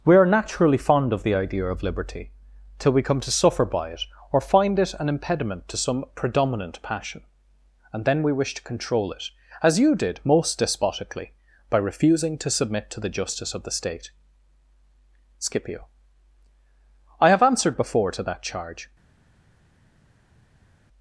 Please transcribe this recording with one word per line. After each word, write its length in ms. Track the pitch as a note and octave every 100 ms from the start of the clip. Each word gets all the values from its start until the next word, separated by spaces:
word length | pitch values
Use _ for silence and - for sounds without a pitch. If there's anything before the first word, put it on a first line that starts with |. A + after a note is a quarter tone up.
We 120 | -
are 100 | F#3
naturally 540 | F3+ G#3+ - - E3 C3+
fond 340 | - D3 C3
of 80 | G#2
the 140 | A2
idea 280 | G2 F#2+ G2
of 200 | F#2 F#2
liberty 480 | F#2+ F2 F2+ - - - - - - -
till 120 | C#3+
we 120 | C3
come 160 | B2+ C#3
to 100 | B2
suffer 360 | - F3 -
by 240 | A2 F2 E2
it, 100 | E2 - - -
or 100 | C#3
find 380 | - G3 G3+ G3
it 160 | F#3 -
an 80 | D3
impediment 600 | C#3+ - E3+ A#2 F2+ -
to 100 | -
some 300 | - B2+ - -
predominant 680 | C3+ C#3 C3+ A#2 F2 -
passion; 420 | - G#2+ - - _ _ _ _ _ _ _
and 140 | A2+ A2
then 160 | D3
we 80 | D3+
wish 220 | C3+ C3+
to 80 | -
control 500 | - A#2+ - A#2+ F#2+
it, 120 | - - _ _ -
as 160 | D#3+ D#3+
you 160 | D4
did 280 | A3+ F#2 E2+
most 340 | C3+ D#3 D#3 -
despotically, 760 | G#2+ - G2+ - - F#2+ F2 _ _ _ _
by 80 | G#2+
refusing 600 | G2 - D3+ E3 D#3+ D3+
to 120 | C#3
submit 400 | - A2 G#2+ -
to 120 | -
the 80 | G2
justice 440 | E2+ F#2 - -
of 100 | G2+
the 80 | -
State. 400 | - - E2+ - _ _ _ _ _ _ _ _ _ _ _ _ _
Scipio. 520 | - - - F2 - _ _ _ _ _ _ _ _ _ _ _ _ _
I 80 | E3
have 140 | G3
answered 340 | B3+ B3 E3+ B2
before 360 | A#2 A#2+ F#2+
to 120 | -
that 180 | F#2 F2
charge. 480 | - F#2+ E2+ E2 - _ _ _ _ _ _ _ _ _ _ _ _ _ _ _ _ _ _ _ _ _